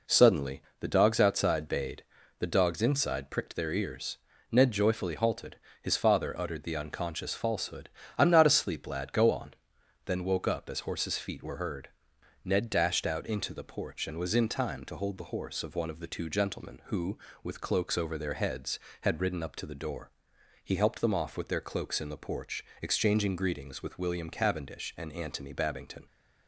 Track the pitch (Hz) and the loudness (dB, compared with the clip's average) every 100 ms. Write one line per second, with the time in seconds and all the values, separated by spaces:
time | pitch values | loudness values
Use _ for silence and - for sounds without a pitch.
0 | - - 120 87 69 67 - _ 85 95 | 0 8 8 8 -2 -6 -12 _ 2 6
1 | 107 110 101 - 95 80 78 71 67 71 | 6 6 4 4 0 0 -2 -2 -2 -8
2 | _ - - _ 90 95 90 80 117 143 | _ -20 -20 _ 0 4 4 4 2 2
3 | - 67 69 - - - 80 90 87 - | 0 -2 -2 -6 -4 -4 0 0 -2 -4
4 | - - _ _ _ 117 131 98 104 113 | -10 -10 _ _ _ 4 4 6 2 4
5 | 87 78 113 - - - - - 95 - | -2 0 0 0 -10 -14 -20 -8 -4 2
6 | 110 98 78 - 87 80 80 78 78 - | 4 4 2 -2 -4 -4 -4 -4 -4 -4
7 | 85 80 - - 113 110 - - - - | -4 -4 -8 -4 -2 -2 -6 -10 -14 -20
8 | - - 156 165 151 - - 80 - 69 | -10 2 6 8 8 4 0 -4 -4 -4
9 | 69 - 113 85 - - _ _ _ _ | -2 4 4 4 -6 -18 _ _ _ _
10 | - 90 90 92 - 92 - - - 90 | -4 -2 2 2 2 -2 -4 -6 -6 -4
11 | - - - 71 78 73 87 69 - _ | -4 -4 -6 -8 -8 -4 -4 -6 -12 _
12 | _ _ - _ 92 98 117 92 85 - | _ _ -20 _ 0 0 2 2 2 0
13 | 98 80 - 107 - 78 69 - 78 - | -2 -4 -2 -4 -4 -8 -8 -8 -8 -6
14 | - 80 90 113 113 - 120 131 - 82 | -6 -4 0 2 2 0 -4 -4 -8 -4
15 | 101 92 85 107 69 - 80 87 82 80 | -4 -4 -6 -6 -6 -8 -6 -4 -4 -6
16 | 85 - 82 101 101 - - - - 98 | -8 -4 -2 0 0 -2 -12 -14 -4 -2
17 | 87 - - - 90 - - 95 87 - | -2 -4 -12 -10 -8 -8 0 0 0 -2
18 | 82 80 73 73 98 65 67 - - - | -2 -4 -4 -2 -2 -2 -6 -10 -10 -2
19 | 104 80 92 90 92 - 78 71 78 69 | -2 2 0 0 -4 -6 -10 -6 -6 -6
20 | - _ _ _ - _ - 92 104 - | -10 _ _ _ -20 _ -2 2 2 2
21 | 113 92 78 - 82 85 - - 78 - | 0 0 -2 -6 -4 -4 -2 -6 -4 -6
22 | 73 73 - 73 67 - - - - - | -6 -8 -6 -6 -6 -12 -12 -10 -4 2
23 | 107 104 101 90 95 85 69 67 78 - | 4 4 2 2 0 -2 -6 -8 -8 -4
24 | 90 87 82 - 107 80 71 76 - - | -2 -2 -4 0 0 0 -6 -10 -10 -8
25 | 80 80 80 - 69 73 78 71 69 - | -8 -6 -6 -6 -8 -2 -2 -2 -10 -14
26 | - _ _ _ | -16 _ _ _